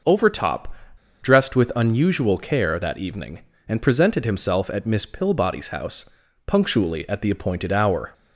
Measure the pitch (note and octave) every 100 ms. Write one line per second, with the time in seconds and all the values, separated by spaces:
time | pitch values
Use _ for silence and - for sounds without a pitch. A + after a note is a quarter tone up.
0 | - G#3 A3 - F2+ B1 - - - -
1 | _ _ - C3+ C3 B2+ A#2+ A#2+ A2+ A2+
2 | F3 F3+ A2+ F#2 - C#3+ F2 E2 F2 -
3 | F#2 G2 B1+ E2+ - _ - A2+ - B2
4 | F#3+ E3+ A2+ G2 - F#2 - G2+ A2+ G#2+
5 | - - F#3+ E3 F#2 C2+ - C#2+ - -
6 | - _ _ _ - - - A#2 F2 D#2+
7 | - G2+ G#2+ F#2+ - F2 F2+ G2 G#2 E2
8 | - _ _